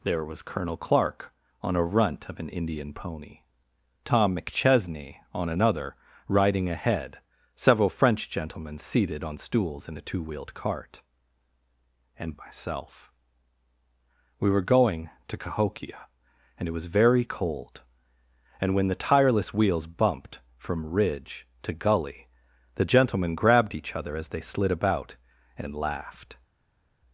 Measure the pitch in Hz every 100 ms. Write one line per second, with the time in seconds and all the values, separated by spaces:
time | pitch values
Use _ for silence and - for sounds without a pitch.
0 | 104 85 78 78 - - 87 82 - 143
1 | 85 - - _ _ _ 98 90 85 104
2 | 101 73 - 90 80 90 82 76 73 73
3 | 90 80 76 76 _ _ _ _ _ _
4 | - 120 101 90 - - 135 127 90 78
5 | 69 - _ - 85 85 113 85 69 -
6 | _ - - 98 101 95 90 82 123 92
7 | 65 - _ _ _ - - 110 98 -
8 | 127 107 - - 78 - 80 76 - 127
9 | 90 76 80 73 - 117 87 71 - 78
10 | - 92 78 73 69 - 107 78 - -
11 | _ _ _ _ _ _ _ _ _ _
12 | _ _ 82 78 - - - 73 69 -
13 | _ _ _ _ _ _ _ _ _ _
14 | _ _ _ _ 101 98 90 127 123 82
15 | 82 _ - 110 92 - 104 - - -
16 | - _ _ _ _ _ 82 82 85 98
17 | 117 127 120 - 87 71 - - _ _
18 | _ _ _ _ _ _ 95 98 95 92
19 | - 139 135 110 90 101 107 85 80 85
20 | 107 78 - - _ _ - 85 78 90
21 | 98 71 69 - _ _ - 82 104 104
22 | 71 - - _ _ _ _ - 90 123
23 | 131 98 87 82 - 120 113 87 - -
24 | 78 78 78 82 - - 98 85 98 80
25 | - - _ _ _ - 71 76 76 71
26 | - - - - _ _ _ _ _ _
27 | _